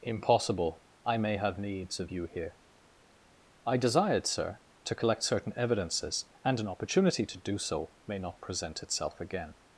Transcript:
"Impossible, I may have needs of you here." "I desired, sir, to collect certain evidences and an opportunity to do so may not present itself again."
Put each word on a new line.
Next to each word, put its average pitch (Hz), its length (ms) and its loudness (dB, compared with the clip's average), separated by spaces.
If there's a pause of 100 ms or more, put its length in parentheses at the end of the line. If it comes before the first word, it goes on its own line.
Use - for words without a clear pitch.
"Impossible, 104 800 2 (220)
I 117 120 2
may 107 200 2
have 98 200 0
needs 98 420 -4
of 90 120 -4
you 90 160 -4
here." 85 300 -8 (1080)
"I 123 120 4
desired, 127 480 4
sir, 87 340 -4 (260)
to 117 100 -2
collect 113 280 2
certain - 320 0
evidences 104 680 -2 (180)
and 131 160 2
an 107 80 -2
opportunity 123 580 2
to - 120 -12
do 98 200 -2
so 80 340 -2 (160)
may 104 100 -4
not 92 240 -6
present 87 400 -6
itself - 380 -4
again." 82 360 -6 (220)